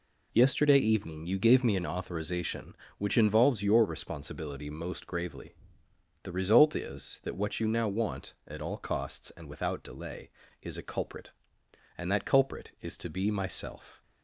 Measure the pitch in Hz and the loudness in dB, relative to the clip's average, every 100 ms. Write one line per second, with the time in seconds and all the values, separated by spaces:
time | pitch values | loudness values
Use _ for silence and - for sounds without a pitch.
0 | _ _ _ 107 135 - 143 139 107 110 | _ _ _ 4 4 4 4 4 4 2
1 | 85 78 82 95 113 127 120 98 80 87 | 0 -8 -4 2 6 6 4 0 -2 -4
2 | - 85 78 87 87 - - - - _ | -4 -6 -2 -2 -4 -6 -12 -18 -20 _
3 | 101 127 107 110 131 113 101 113 98 80 | 0 4 4 6 4 2 2 4 4 -2
4 | - 76 - 76 76 71 73 76 87 87 | -4 -6 -6 -6 -6 -6 -8 -6 -4 -4
5 | - 85 87 71 - - - - _ _ | -4 -4 -4 -8 -14 -18 -20 -20 _ _
6 | _ _ - 90 95 117 151 - - 71 | _ _ -6 -2 6 6 6 2 -6 -8
7 | - - - 78 101 - 110 117 110 101 | -8 -6 -8 -4 -4 -2 -2 0 0 0
8 | 104 69 - _ - 76 78 98 - 73 | -2 -4 -10 _ -12 -6 -6 -6 -4 -4
9 | 71 - - - 82 87 87 78 - 67 | -2 -6 -8 -10 -12 -6 -4 -4 -8 -10
10 | 82 - 87 _ - _ 82 80 - - | -8 -10 -14 _ -20 _ -8 -8 -6 -6
11 | 87 92 - _ _ _ _ _ _ - | -4 -8 -14 _ _ _ _ _ _ -8
12 | 87 104 - 135 131 58 - _ 85 - | -2 -2 4 2 2 -6 -12 _ -8 -6
13 | 85 85 101 104 95 - 69 - - - | -4 -2 0 0 -2 -2 -4 -10 -18 -20
14 | _ _ | _ _